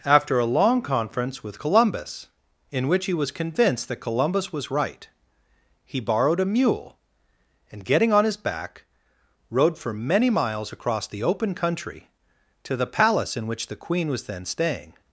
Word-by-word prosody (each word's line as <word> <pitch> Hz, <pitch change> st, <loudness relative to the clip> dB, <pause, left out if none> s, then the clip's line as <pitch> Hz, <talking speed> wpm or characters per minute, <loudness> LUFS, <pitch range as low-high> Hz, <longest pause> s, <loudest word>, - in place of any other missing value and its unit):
After 140 Hz, -3 st, +5 dB
a 120 Hz, -, +2 dB
long 215 Hz, -, +4 dB
conference 125 Hz, -, -3 dB
with 105 Hz, -1 st, -10 dB
Columbus, 210 Hz, +7 st, +2 dB, 0.4 s
in 130 Hz, -2 st, -1 dB
which 185 Hz, +4 st, +2 dB
he 185 Hz, -, -1 dB
was 145 Hz, -5 st, -1 dB
convinced 165 Hz, -, +1 dB
that 125 Hz, -, -4 dB
Columbus 155 Hz, +12 st, -1 dB
was 145 Hz, -4 st, -5 dB
right, 145 Hz, +1 st, -3 dB, 0.8 s
he 130 Hz, -, -5 dB
borrowed 125 Hz, -, +2 dB
a 190 Hz, -, +3 dB
mule 235 Hz, +6 st, +1 dB, 0.7 s
and -, -, -13 dB
getting 225 Hz, -1 st, +4 dB
on 205 Hz, 0 st, +7 dB
his 215 Hz, -1 st, 0 dB
back 210 Hz, -, -6 dB, 0.7 s
rode 165 Hz, -1 st, +3 dB
for 120 Hz, -8 st, -6 dB
many 175 Hz, -, +2 dB
miles 110 Hz, -, -1 dB
across 110 Hz, -4 st, -3 dB
the 105 Hz, +1 st, -9 dB
open 195 Hz, -, 0 dB
country 170 Hz, -1 st, -4 dB, 0.5 s
to -, -, -4 dB
the -, -, 0 dB
palace 215 Hz, -, +3 dB
in 115 Hz, -3 st, -5 dB
which 115 Hz, 0 st, -4 dB
the -, -, -9 dB
queen 170 Hz, -2 st, -2 dB
was 130 Hz, -3 st, -3 dB
then 95 Hz, -5 st, -9 dB
staying. 165 Hz, -, -3 dB
150 Hz, 165 wpm, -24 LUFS, 120-195 Hz, 0.8 s, on